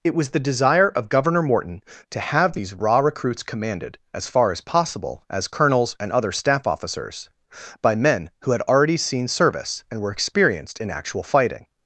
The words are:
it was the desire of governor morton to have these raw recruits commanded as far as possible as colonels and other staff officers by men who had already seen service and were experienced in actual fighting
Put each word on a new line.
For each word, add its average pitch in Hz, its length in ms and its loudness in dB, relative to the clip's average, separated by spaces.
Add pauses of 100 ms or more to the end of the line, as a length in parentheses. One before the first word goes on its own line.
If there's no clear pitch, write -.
it 160 120 -2
was 151 160 -2
the 160 80 0
desire 139 500 4
of 110 200 -4
governor 165 340 2
morton 95 400 0 (260)
to - 100 -8
have 160 360 0
these 98 200 -6
raw 107 260 2
recruits 143 440 -2
commanded 104 540 -6 (160)
as - 140 -8
far 117 220 2
as 87 120 -4
possible 104 680 -4
as 98 160 -4
colonels 131 540 2
and 104 100 -6
other 113 220 0
staff 139 340 0
officers - 640 -6 (540)
by 110 140 4
men 117 340 2 (140)
who 131 80 0
had 117 100 0
already 147 340 4
seen 123 320 -4
service - 640 -2
and 113 80 -8
were 101 120 -4
experienced 101 640 -2
in 107 160 -6
actual 85 320 -8
fighting 120 420 0 (200)